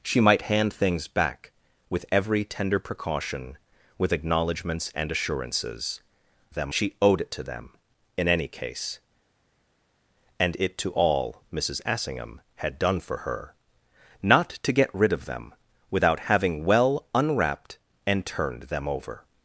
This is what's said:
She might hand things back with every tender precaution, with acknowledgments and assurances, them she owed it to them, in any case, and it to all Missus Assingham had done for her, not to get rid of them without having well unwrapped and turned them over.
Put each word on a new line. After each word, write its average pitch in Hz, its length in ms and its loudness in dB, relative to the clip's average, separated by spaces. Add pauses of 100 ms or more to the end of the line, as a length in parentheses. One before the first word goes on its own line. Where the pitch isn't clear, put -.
She - 160 2
might 104 240 8
hand 107 300 2
things 87 340 0
back 76 440 -2 (380)
with - 220 -2
every 104 320 2
tender 98 360 0
precaution, 73 800 -6 (400)
with 92 120 2
acknowledgments 82 840 0
and 78 160 -2
assurances, 62 880 -4 (480)
them - 260 -6
she - 280 -2
owed 98 200 6
it - 100 -4
to - 120 -8
them, 62 340 -10 (400)
in 87 100 2
any 87 200 4
case, - 520 -10 (1400)
and 90 200 2
it 95 200 0
to 92 120 -4
all 71 500 0 (100)
Missus 73 340 -4
Assingham 62 560 -6 (140)
had 71 240 -6
done 92 220 2
for - 180 -6
her, 55 360 -6 (680)
not 131 300 -2 (100)
to - 100 -4
get 131 220 0
rid 98 200 0
of 69 120 -6
them 60 300 -12 (340)
without 85 420 0
having 90 340 0
well 123 500 2
unwrapped 120 640 0 (260)
and 98 200 0
turned 64 380 -4
them 71 260 -4
over. 67 360 -6 (200)